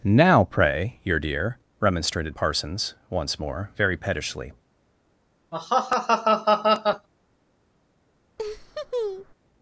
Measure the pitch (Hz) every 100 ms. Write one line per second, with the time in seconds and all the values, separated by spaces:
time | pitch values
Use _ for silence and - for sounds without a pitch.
0 | 98 110 180 147 92 - 78 71 104 -
1 | - 80 76 71 101 - _ _ 104 87
2 | 80 90 78 73 82 73 73 98 - -
3 | _ 90 71 - 76 67 104 - 101 85
4 | 101 80 - - 64 - _ _ _ _
5 | _ _ _ _ _ 160 - 254 254 247
6 | 226 226 220 214 214 - 269 214 214 -
7 | _ _ _ _ _ _ _ _ _ _
8 | _ _ _ - 427 440 - 605 554 494
9 | 415 381 392 _ _ _